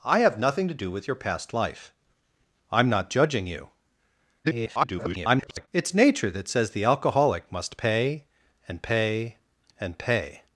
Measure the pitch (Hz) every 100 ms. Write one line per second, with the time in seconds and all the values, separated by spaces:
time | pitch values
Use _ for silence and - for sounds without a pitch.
0 | 120 190 226 110 127 139 190 151 95 98
1 | - 131 104 85 - 117 95 - - _
2 | _ _ _ _ _ _ _ 110 123 104
3 | 95 123 156 127 90 82 69 _ _ _
4 | _ _ _ _ 160 120 113 - 147 90
5 | 87 85 85 131 - - - 180 - 190
6 | 277 - 104 95 95 127 110 104 107 135
7 | 147 127 143 87 - 92 - - 117 110
8 | 131 151 _ _ _ _ - 87 - 113
9 | 110 110 113 - _ _ _ _ 95 85
10 | - 117 73 - _